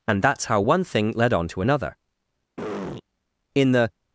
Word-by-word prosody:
And 105 -3 +1
that's 135 +5 +2
how 110 -4 +1
one 155 - +3
thing 110 -8 -1
led 115 +1 +1
on 85 0 0
to 90 +3 -7
another. 140 +9 -1 1.6
In 135 -2 +4
the 120 -3 +2
115 Hz, 160 wpm, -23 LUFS, 105-135 Hz, 1.6 s, In